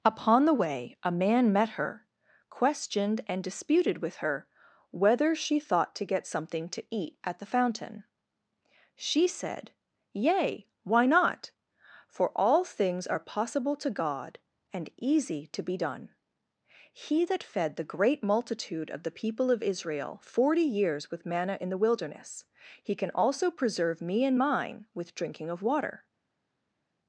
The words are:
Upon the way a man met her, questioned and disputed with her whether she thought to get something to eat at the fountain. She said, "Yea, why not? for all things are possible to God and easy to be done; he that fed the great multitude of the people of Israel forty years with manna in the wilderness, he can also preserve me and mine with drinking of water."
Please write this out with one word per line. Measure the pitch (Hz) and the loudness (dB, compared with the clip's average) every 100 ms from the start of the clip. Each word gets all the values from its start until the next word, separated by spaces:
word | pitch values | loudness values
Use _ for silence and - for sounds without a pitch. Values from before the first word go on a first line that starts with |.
Upon | 226 226 - 240 | 2 2 4 6
the | 302 | 6
way | 269 165 135 123 - | 4 2 -2 -8 -4
a | 180 | -2
man | 175 190 240 240 | 2 4 4 4
met | 196 220 | 4 2
her, | - 160 - _ _ _ _ _ | -2 -6 -6 _ _ _ _ _
questioned | - 190 202 - 208 202 220 - | 0 0 0 -4 -2 0 -2 -2
and | 185 | -4
disputed | 214 - - 320 339 170 | -6 -8 0 2 2 -2
with | 160 - | -6 -4
her | 156 143 - _ - _ _ | -4 -4 -8 _ -20 _ _
whether | 175 202 233 302 | 2 4 4 2
she | 311 - 302 | 0 0 -2
thought | - 175 - | 2 0 0
to | - 190 | -4 -4
get | 190 - | -4 -2
something | 165 160 160 170 | -6 -4 -8 -6
to | - - | -10 -6
eat | 226 165 _ | -6 -6 _
at | 180 175 | -10 -8
the | |
fountain. | 202 247 247 220 - - - _ _ _ _ _ _ _ _ | -2 0 0 -2 -10 -14 -18 _ _ _ _ _ _ _ _
She | _ - 294 349 | _ -2 2 2
said, | - - - - _ _ _ _ | 0 -8 -8 -12 _ _ _ _
"Yea, | 196 262 381 202 98 _ _ | 0 2 2 0 -4 _ _
why | - 226 | 2 4
not? | 254 330 233 - - _ _ _ - - _ | 6 6 4 -2 -14 _ _ _ -20 -20 _
for | - 185 | 0 0
all | - 208 311 | 4 4 4
things | 359 - 190 180 180 | 2 0 0 0 -2
are | - | -4
possible | - - 240 285 254 285 | -4 -4 -2 -2 -2 -2
to | 285 | -4
God | 190 160 139 - - _ _ _ | -2 -2 -4 -8 -16 _ _ _
and | 185 160 - | -8 -8 -4
easy | 254 302 240 151 151 | 0 0 0 -6 -6
to | - | -8
be | 170 | -4
done; | 180 165 - - _ _ _ _ _ _ - - | -2 -4 -4 -14 _ _ _ _ _ _ -20 -20
he | - - 302 | -20 -2 0
that | 349 370 | 2 -2
fed | - 196 160 | -4 -2 -2
the | 143 151 | -4 -8
great | 156 214 294 | 2 2 2
multitude | 202 214 240 - - 160 156 | 0 0 0 -8 -6 -8 -6
of | 151 | -8
the | 170 | -8
people | - 220 220 254 | -4 -6 0 0
of | 233 | 2
Israel | 190 185 170 147 131 - | 0 -2 -4 -4 -6 -10
forty | - - 269 320 | -4 2 4 4
years | 320 202 190 147 - | 2 2 0 0 -6
with | 175 | -10
manna | 175 175 185 196 | -4 -2 -2 -4
in | 180 | -4
the | 185 | 0
wilderness, | 220 233 151 - - - - _ - - | 2 2 -4 -10 -18 -20 -20 _ -20 -14
he | - | -6
can | 202 - | -4 -2
also | - 220 277 359 | 2 2 2 -2
preserve | 339 247 180 170 165 | 0 -2 0 -2 -2
me | 170 202 | -2 0
and | 269 254 | 2 2
mine | 277 208 131 - 208 | 2 0 -4 -10 -12
with | - 170 | -10 -10
drinking | - 156 151 160 | -6 -8 -6 -8
of | 175 | -4
water." | 202 294 - - _ _ _ _ _ _ _ _ _ _ | -2 0 -2 -10 _ _ _ _ _ _ _ _ _ _